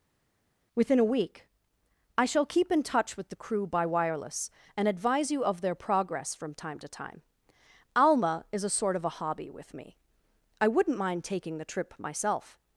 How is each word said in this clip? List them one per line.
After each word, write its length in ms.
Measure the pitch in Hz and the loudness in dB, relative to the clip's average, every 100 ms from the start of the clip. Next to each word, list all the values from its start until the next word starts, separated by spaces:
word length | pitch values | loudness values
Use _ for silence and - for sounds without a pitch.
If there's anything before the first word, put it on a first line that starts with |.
| _ _ _ _ _ _ _ - | _ _ _ _ _ _ _ 0
"Within 240 | 226 262 | 4 6
a 40 | |
week. 440 | 220 262 180 - _ _ _ _ _ _ _ - | 4 2 0 -6 _ _ _ _ _ _ _ 0
I 100 | 247 | 2
shall 200 | 302 285 | 2 2
keep 240 | 339 359 | 2 2
in 140 | 320 | 0
touch 320 | - 247 - - | 2 0 -2 -8
with 140 | 185 | -12
the 60 | - | -12
crew 300 | - 214 196 | -4 -4 0
by 200 | 175 170 | -2 0
wireless, 640 | 170 165 156 135 - - _ - | 0 0 -2 -6 -8 -10 _ -10
and 120 | - 208 | 0 0
advise 440 | 185 233 269 277 | 2 0 2 0
you 140 | 294 | 0
of 160 | 220 180 | 0 0
their 140 | 185 | -2
progress 600 | 175 - 196 190 156 135 | -2 0 0 0 -4 -6
from 180 | - 156 | -8 -10
time 240 | 147 160 143 | -8 -10 -10
to 100 | 147 | -14
time. 320 | - 143 - _ _ _ _ _ - _ | -12 -14 -14 _ _ _ _ _ -20 _
Alma 480 | 240 294 285 170 160 - | 4 6 6 2 -2 -4
is 120 | 208 | -4
a 40 | 202 | -2
sort 280 | - 196 180 | 0 0 0
of 80 | |
a 100 | 165 | -2
hobby 340 | - 156 151 - | -4 -6 -4 -8
with 240 | - - | -14 -14
me; 240 | 143 - _ _ _ _ _ _ _ | -16 -16 _ _ _ _ _ _ _
I 80 | 214 | 2
wouldn't 300 | 262 381 220 | 4 2 2
mind 260 | 190 175 | 0 -2
taking 340 | - 190 165 156 | -2 -6 -4 -8
the 60 | |
trip 300 | 156 180 170 - | -6 -6 -6 -8
myself." 600 | 151 147 208 170 - - _ | -8 -2 0 -2 -4 -20 _